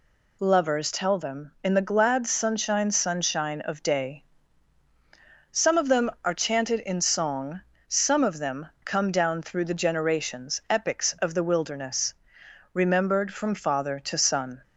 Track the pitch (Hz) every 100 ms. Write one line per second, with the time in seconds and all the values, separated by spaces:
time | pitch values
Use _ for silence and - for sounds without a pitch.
0 | _ _ _ _ 294 185 156 151 151 -
1 | 190 196 151 139 147 _ 190 196 190 208
2 | 220 254 233 - 220 220 - 208 208 202
3 | 180 175 170 165 151 151 - 156 - 139
4 | 131 147 _ _ _ _ _ _ _ _
5 | _ - - - _ - 320 330 277 254
6 | 240 - 175 170 - 226 226 226 - 180
7 | - - 160 135 135 180 _ _ _ -
8 | - 294 240 156 143 131 160 _ - 202
9 | 202 180 165 165 - 180 170 170 170 160
10 | 156 160 - 127 127 - _ 220 190 -
11 | - - 180 175 170 170 156 143 135 -
12 | - - _ - - - _ 180 180 185
13 | 190 196 202 - 214 202 156 139 139 139
14 | - 156 - 143 131 127 _